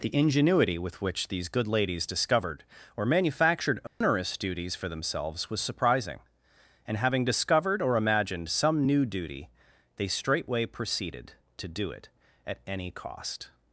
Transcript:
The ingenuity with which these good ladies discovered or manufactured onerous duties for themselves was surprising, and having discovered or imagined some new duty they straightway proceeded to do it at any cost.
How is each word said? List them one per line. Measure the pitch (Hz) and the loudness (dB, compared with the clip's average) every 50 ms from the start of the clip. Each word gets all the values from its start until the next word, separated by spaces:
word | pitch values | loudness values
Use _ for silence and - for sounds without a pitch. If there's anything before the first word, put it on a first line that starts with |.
The | - 110 - | -4 0 2
ingenuity | 143 151 156 131 143 143 165 190 175 120 98 85 85 | 4 4 4 6 6 6 6 6 6 4 4 2 -2
with | 87 92 - - | -4 -6 -4 -2
which | 101 92 87 - - - | -4 -2 -2 -2 -6 -4
these | 98 90 90 - | -4 -4 -4 -2
good | - 127 113 107 | -2 -2 0 2
ladies | 110 110 104 90 90 82 - | 2 2 2 0 -2 -4 -6
discovered | - - - - - 127 113 92 87 78 - - _ - - - - _ | -4 -4 -4 0 2 2 2 2 -2 -8 -8 -14 _ -20 -20 -20 -14 _
or | - 104 | -2 0
manufactured | 117 151 185 185 156 139 - 160 160 170 - - - 123 - - | 2 2 4 2 0 2 2 2 2 2 0 0 -2 -2 -2 -4
onerous | - _ _ 240 185 117 92 87 - - - | -16 _ _ 2 2 2 2 0 -4 -6 -4
duties | - 92 90 85 87 90 - | -4 -4 -2 -4 -4 -6 -6
for | - - 87 | -6 -6 -6
themselves | 82 78 76 - - 78 73 80 80 90 - - | -6 -6 -6 -4 -4 -4 -4 -4 -6 -6 -6 -6
was | 110 101 | -4 -4
surprising, | - - 117 - 127 120 123 135 107 90 65 53 - _ _ _ _ _ _ _ _ _ _ _ _ - | -4 -6 -2 2 4 4 4 2 0 -4 -10 -12 -16 _ _ _ _ _ _ _ _ _ _ _ _ -4
and | 110 | -2
having | 104 120 127 127 131 123 | 2 2 2 4 4 2
discovered | 123 120 - - - 165 156 165 190 196 208 | 2 0 0 2 4 4 4 4 2 -2 0
or | 151 131 123 113 | 2 2 2 4
imagined | 107 107 107 107 104 95 95 85 85 82 | 4 4 4 2 2 0 -4 -6 -4 -4
some | - - - 156 160 151 139 | -2 2 2 2 4 4 4
new | 139 143 143 139 | 4 4 4 2
duty | 113 98 95 85 71 69 69 80 - _ _ _ _ _ _ _ _ _ | 2 -2 -4 -4 -4 -8 -12 -12 -14 _ _ _ _ _ _ _ _ _
they | - 101 | -4 -2
straightway | 95 - - - 135 139 165 - - 120 117 117 | -2 -2 -4 0 0 0 0 0 -2 -2 -2 -2
proceeded | - - - 117 - - - 101 85 67 62 62 - - _ _ _ _ | -2 -4 -6 -4 -4 -4 -4 -4 -6 -8 -10 -14 -16 -20 _ _ _ _
to | - - | -10 -10
do | 90 82 98 104 82 | -8 -4 -4 -4 -4
it | 57 50 - - _ _ _ _ _ _ _ | -6 -10 -14 -20 _ _ _ _ _ _ _
at | - 98 - _ | -8 -8 -8 _
any | - 98 98 90 90 | -6 -6 -6 -6 -8
cost. | - - - - - - - - - - - - _ _ _ _ | -10 -10 -10 -10 -10 -8 -10 -10 -10 -12 -14 -18 _ _ _ _